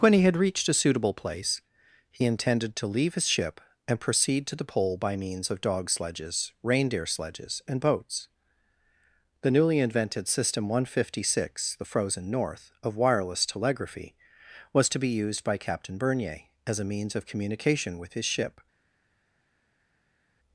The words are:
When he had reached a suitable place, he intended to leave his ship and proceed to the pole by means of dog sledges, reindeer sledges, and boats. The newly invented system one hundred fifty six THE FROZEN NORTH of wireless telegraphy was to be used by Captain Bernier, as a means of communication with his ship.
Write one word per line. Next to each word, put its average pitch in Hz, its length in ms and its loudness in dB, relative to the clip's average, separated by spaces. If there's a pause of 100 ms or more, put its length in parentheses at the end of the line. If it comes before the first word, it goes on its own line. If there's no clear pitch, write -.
When 220 120 8
he 190 100 8
had 185 120 6
reached 190 320 0
a 165 60 2
suitable 117 400 4
place, - 480 -4 (480)
he - 160 0
intended 113 500 2
to - 120 -4
leave 127 260 0
his - 140 -2
ship - 340 0 (260)
and 120 120 0
proceed 139 480 2
to - 80 -8
the 147 100 -6
pole 95 320 0
by 101 180 -2
means 92 360 -4
of 98 100 -4
dog 95 300 -2
sledges, 85 640 -4 (100)
reindeer 120 420 0
sledges, - 640 -8
and 131 120 -4
boats. - 480 -2 (1120)
The 135 100 2
newly 156 260 4
invented 113 500 0
system 117 400 0
one 120 180 0
hundred - 80 -16
fifty 113 520 0
six - 300 -6
THE - 100 -10
FROZEN 98 460 -2
NORTH 101 400 -4 (100)
of 107 160 -4
wireless 107 480 2
telegraphy 107 720 -4 (580)
was 135 160 6
to - 80 -2
be 131 120 0
used 107 340 -2
by 104 140 0
Captain 95 420 -6
Bernier, 117 400 -2 (260)
as 107 140 -2
a 101 120 -4
means 104 220 -4
of 104 120 -4
communication 104 720 -2
with 87 160 -14
his 113 120 -4
ship. - 360 -4 (1900)